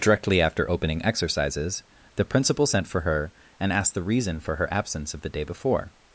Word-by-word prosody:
Directly 105 -3 +5
after 80 +2 +1
opening 80 -2 -1
exercises 85 +7 0 0.3
the - - +2
principal 135 +2 +3
sent 95 - +2
for - - -2
her 75 0 -1 0.3
and 100 +1 0
asked 100 -1 +3
the 100 - -3
reason 100 -5 0
for 80 - -5
her - - 0
absence 75 0 -3
of 80 - -12
the - - -6
day 75 - -4
before. - - -2
90 Hz, 195 wpm, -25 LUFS, 80-100 Hz, 0.3 s, Directly